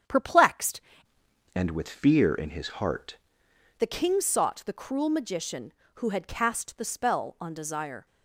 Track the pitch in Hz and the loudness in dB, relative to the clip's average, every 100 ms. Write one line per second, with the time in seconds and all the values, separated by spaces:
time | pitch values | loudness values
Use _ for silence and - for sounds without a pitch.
0 | _ 269 - 349 254 - - - _ - | _ 0 6 6 6 4 -6 -6 _ -20
1 | _ _ _ _ _ 90 90 80 76 - | _ _ _ _ _ -2 0 -2 -6 2
2 | 139 151 90 - 76 73 69 - 95 60 | 4 6 4 2 -4 -8 -10 -4 -2 -2
3 | - - _ _ _ _ _ _ 220 - | -8 -20 _ _ _ _ _ _ -4 0
4 | 349 392 - 226 143 - - - - 269 | 0 2 2 0 0 -2 -12 -12 -6 -2
5 | 311 311 233 175 - 139 123 _ _ - | 0 0 -2 -6 -6 -10 -12 _ _ -6
6 | 233 190 - - 233 220 - - 226 - | -4 -2 -6 -2 -2 -2 -10 -10 -10 -2
7 | 247 180 101 - 170 160 151 151 151 120 | 0 0 -4 -10 -10 -8 -8 -6 -6 -10
8 | - _ | -16 _